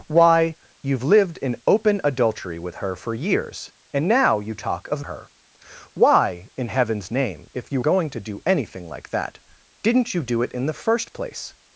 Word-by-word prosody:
Why, 165 0 +6 0.3
you've 135 -3 -2
lived 195 +2 +5
in 125 -3 -4
open 210 -2 +4
adultery 115 -11 0
with 85 +1 -8
her 95 -2 -4
for 115 +6 -6
years, 160 - -2 0.2
and 145 +4 0
now 240 - +5
you 110 +2 -7
talk 105 - -5
of - - -4
her. - - -12 0.6
Why, 90 +5 +4
in 125 -3 -4
heaven's 110 -7 -1
name, 115 - -3
if 125 - -8
you 135 -2 0
going 155 +3 +2
to 115 - -7
do 100 0 -9
anything 115 - 0
like - - -12
that, - - -4 0.4
didn't 240 -1 +2
you 175 - 0
do 120 -2 -1
it - - -3
in 125 +2 -3
the 155 - -1
first 225 - -1
place? - - -8
135 Hz, 185 wpm, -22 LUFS, 110-170 Hz, 0.6 s, Why